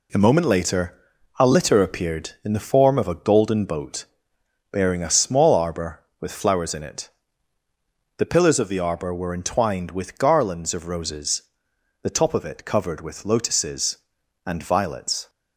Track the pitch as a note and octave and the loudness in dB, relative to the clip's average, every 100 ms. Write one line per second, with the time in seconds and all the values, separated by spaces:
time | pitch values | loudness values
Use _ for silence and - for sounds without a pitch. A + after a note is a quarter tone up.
0 | _ G2+ G#2 D3+ D#3 F#2 F2 F#2 F2 _ | _ 4 6 6 4 2 2 -2 -4 _
1 | _ _ _ - B2+ F3+ - A#2 F#2 - | _ _ _ 2 4 4 4 4 4 -2
2 | E2+ D#2+ - - G2+ G#2 - C#3 C3+ C#3 | -4 -6 -8 -12 -4 -4 2 4 6 4
3 | G2 E2 - G#2+ A2 G#2+ F#2 D#2 C2+ - | -2 -2 4 4 4 0 -2 -6 -6 -12
4 | - _ _ _ _ _ _ G2+ F#2 F2+ | -14 _ _ _ _ _ _ -2 0 0
5 | E2 - - C3 D#3+ G2 E2 E2 E2 - | 0 0 0 2 4 4 0 -4 -8 -10
6 | _ _ - - G#2 F#2+ E2 D#2 D2+ - | _ _ -12 -2 0 0 -2 -8 -12 -14
7 | - _ _ _ _ _ _ _ _ _ | -16 _ _ _ _ _ _ _ _ _
8 | _ - - E3 F3 C#3+ G2 F#2+ F2 E2+ | _ -6 0 4 4 2 -2 -2 -2 -4
9 | F2+ F2 F2+ F2 F2 - A2 F#2+ E2+ F#2 | -6 -6 -6 -6 -4 0 0 -2 -6 -8
10 | F2+ _ C3+ D#3+ A2 E2+ E2 F2+ E2 F2 | -10 _ 2 2 0 -4 -6 -8 -6 -6
11 | D#2 D2+ C#2+ - _ _ _ _ _ _ | -6 -8 -6 -8 _ _ _ _ _ _
12 | F#2+ - D#3+ G#2 E2 C2+ - A2 F2 D2+ | -6 -2 0 -2 -6 -14 -2 -2 -2 -10
13 | D#2 - G2 A#2 - - D2+ C#2 - - | -10 -10 -2 -2 0 -4 -4 -6 -8 -8
14 | _ _ _ _ - E2+ - F#2 F#2+ B1 | _ _ _ _ -10 -8 -2 -2 0 -8
15 | - - - _ _ | -8 -8 -10 _ _